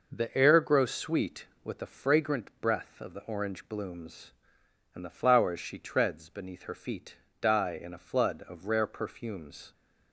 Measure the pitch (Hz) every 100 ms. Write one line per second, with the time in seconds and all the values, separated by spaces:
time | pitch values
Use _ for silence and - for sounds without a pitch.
0 | _ 104 117 135 139 160 139 143 127 -
1 | - 156 101 - - _ 120 101 - -
2 | 135 156 151 139 101 _ 113 104 - -
3 | 113 90 - 104 101 95 _ 104 98 87
4 | 80 - - _ _ _ _ _ _ 95
5 | 87 - 127 123 98 85 - 95 - 135
6 | 110 78 - - 92 90 - 90 - 98
7 | - - _ _ 113 107 92 85 87 87
8 | - 131 110 80 - 87 95 110 110 -
9 | 113 - 117 98 76 - - _ _ _
10 | _